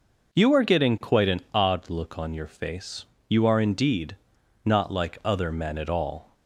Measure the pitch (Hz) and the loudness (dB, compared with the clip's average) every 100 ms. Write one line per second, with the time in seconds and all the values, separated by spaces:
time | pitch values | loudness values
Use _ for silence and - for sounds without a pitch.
0 | _ _ _ - 233 285 240 170 131 113 | _ _ _ 2 4 4 2 2 2 0
1 | - 117 98 90 - 107 95 90 - 82 | 2 2 4 0 -2 0 2 0 -4 -8
2 | 80 - 80 80 76 - 80 85 - - | -6 -8 -8 -6 -10 -8 -8 -8 -12 -16
3 | - _ _ 110 113 110 107 101 143 101 | -16 _ _ 2 4 2 0 0 0 0
4 | 78 - _ _ _ _ 110 104 92 95 | -6 -14 _ _ _ _ 0 0 0 -4
5 | 85 - 107 98 85 80 78 78 78 87 | -4 -4 -4 -2 -2 -4 -6 -6 -2 -2
6 | 73 80 - _ | -4 -8 -18 _